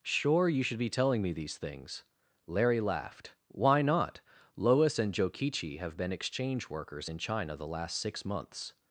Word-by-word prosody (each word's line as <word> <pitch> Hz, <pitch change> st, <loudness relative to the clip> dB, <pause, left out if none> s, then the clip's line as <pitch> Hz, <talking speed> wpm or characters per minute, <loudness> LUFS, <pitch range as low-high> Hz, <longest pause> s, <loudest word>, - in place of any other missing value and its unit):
"Sure 165 Hz, +5 st, +4 dB
you 135 Hz, -5 st, +2 dB
should 120 Hz, -2 st, -1 dB
be 120 Hz, -1 st, 0 dB
telling 130 Hz, -2 st, +2 dB
me 90 Hz, -3 st, -1 dB
these 80 Hz, -2 st, -7 dB
things?" 65 Hz, -2 st, -9 dB, 0.4 s
Larry 120 Hz, +3 st, +3 dB
laughed. 105 Hz, -3 st, -4 dB
"Why 135 Hz, +6 st, +5 dB
not? 150 Hz, +4 st, +1 dB, 0.3 s
Lois 140 Hz, +4 st, +5 dB
and 105 Hz, -3 st, +1 dB
Jokichi 90 Hz, -, -1 dB
have 85 Hz, -2 st, -8 dB
been 90 Hz, 0 st, -3 dB
exchange 130 Hz, +6 st, -3 dB
workers 75 Hz, +3 st, -8 dB
in 80 Hz, 0 st, -7 dB
China 85 Hz, -4 st, -3 dB
the 75 Hz, -, -8 dB
last 85 Hz, +1 st, -4 dB
six -, -, -4 dB
months." -, -, -6 dB
110 Hz, 170 wpm, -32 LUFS, 85-130 Hz, 0.4 s, Why